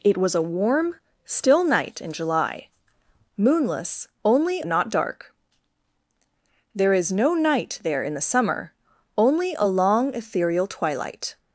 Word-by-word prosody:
It 200 -1 +4
was 185 0 +1
a 170 - +2
warm 230 - 0 0.3
still 295 +5 +4
night 320 -5 0
in 165 - -9
July 160 0 -2 0.7
moonless 280 +10 0 0.2
only 315 +11 +3
not - - +1
dark. - - -3 1.4
There 195 0 +3
is 185 -1 +1
no 270 - +2
night 310 -6 0
there 145 -5 -1
in 150 - -5
the 140 - -7
summer 250 +7 0 0.5
only 315 +10 +3
a 205 - +3
long 205 +8 +2
ethereal 185 -5 -1
twilight. - - -5
210 Hz, 130 wpm, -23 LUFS, 180-280 Hz, 1.4 s, It